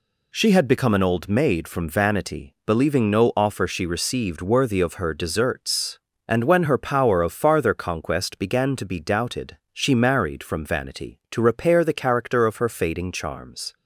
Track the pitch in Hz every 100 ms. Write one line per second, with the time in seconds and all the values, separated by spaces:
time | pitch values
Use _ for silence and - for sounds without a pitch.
0 | _ _ _ - 226 190 127 131 127 98
1 | 92 90 90 107 151 85 78 - 82 104
2 | 101 101 - 76 69 _ - 110 147 139
3 | 107 107 117 - 104 - 90 - 87 85
4 | - 127 104 78 90 123 131 95 85 -
5 | 85 76 85 90 123 - - - - -
6 | _ _ - 117 120 180 160 123 - 139
7 | 127 90 85 - 151 156 117 - - 82
8 | - 85 - - 95 123 135 135 95 90
9 | 76 104 120 - 65 - _ - - 123
10 | 123 135 82 69 - 82 76 80 67 -
11 | 64 - _ - 113 113 170 170 160 147
12 | 131 120 117 123 113 - 117 - 85 82
13 | 90 - 78 65 64 60 - _